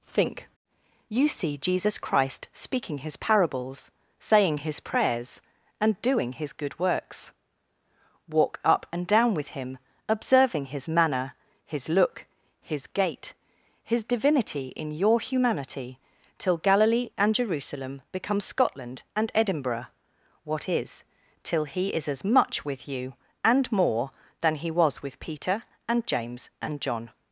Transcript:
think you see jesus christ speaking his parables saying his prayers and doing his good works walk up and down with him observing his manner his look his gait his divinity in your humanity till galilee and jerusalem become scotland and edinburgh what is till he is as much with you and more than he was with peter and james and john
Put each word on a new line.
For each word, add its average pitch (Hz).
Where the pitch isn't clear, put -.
think -
you 254
see 147
jesus 185
christ -
speaking -
his 151
parables 135
saying 185
his 147
prayers -
and 214
doing 180
his 143
good -
works -
walk 156
up -
and 175
down 220
with 151
him 131
observing 220
his 135
manner 151
his 147
look -
his 151
gait -
his 226
divinity 226
in 156
your 202
humanity 156
till 180
galilee 220
and 208
jerusalem 139
become 196
scotland 131
and 220
edinburgh 139
what 151
is 160
till 156
he 185
is 156
as 139
much 233
with 139
you 131
and 247
more 139
than 156
he 160
was 160
with -
peter 180
and 240
james 120
and 151
john 117